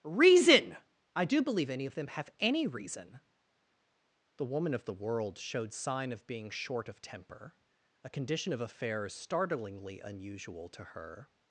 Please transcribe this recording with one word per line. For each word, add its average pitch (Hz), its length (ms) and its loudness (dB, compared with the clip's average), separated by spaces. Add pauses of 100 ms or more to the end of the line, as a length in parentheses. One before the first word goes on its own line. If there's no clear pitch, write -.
"Reason! 269 720 8 (380)
I 180 100 2
do 285 160 4
believe 202 280 0
any 135 160 -4
of 135 100 -8
them 147 120 -4
have - 220 -8 (100)
any 277 280 2
reason." 104 520 -10 (1160)
The 143 80 -2
Woman 147 280 -2
of 117 120 -6
the 107 80 -6
World 104 440 -4
showed 113 360 -6
sign 131 380 -4
of 110 160 -10
being 110 220 -8
short 117 380 -6
of - 140 -14
temper, - 540 -16 (480)
a 170 60 -12
condition 151 440 -2
of 120 80 -2
affairs 110 520 -4
startlingly 104 840 -4
unusual 98 680 -12
to - 140 -16
her. 82 460 -14 (220)